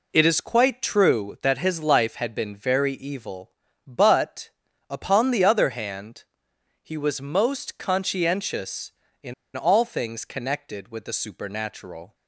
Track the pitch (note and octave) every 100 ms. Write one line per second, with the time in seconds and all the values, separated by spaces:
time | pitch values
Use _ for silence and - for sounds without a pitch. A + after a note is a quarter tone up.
0 | _ - D#3 D#3+ - A#3 C4+ B3 - G#3
1 | F#3 A#2+ G2+ F#2 C#3 C3 F3+ E3 D#3 C3+
2 | A2+ - A#2+ A2+ G#2 G2+ C3 C3 C#3 C3+
3 | C#3 C3+ G#2+ F#2 F#2+ _ _ _ - B2
4 | G#3+ D3 D3 - - _ _ _ _ C#3
5 | - G3 C4 A#3+ F#3 G#3+ D3 A#2+ G#2 G2
6 | G#2+ - _ _ _ _ _ _ _ D#3
7 | D3 C3+ C#3 E3+ A#3+ C#4 - - - F#3
8 | F#3+ F#3+ E3 F#3+ - A2+ F#2+ - - _
9 | _ _ B2 B2 _ C3 C#3+ G#3 A3+ D3
10 | A2+ A2+ - C3+ B2 C#3+ _ G#2 G2 A2+
11 | G#2 A2 A2 - G2+ G#2 G#2+ - F#2+ E2
12 | F2+ _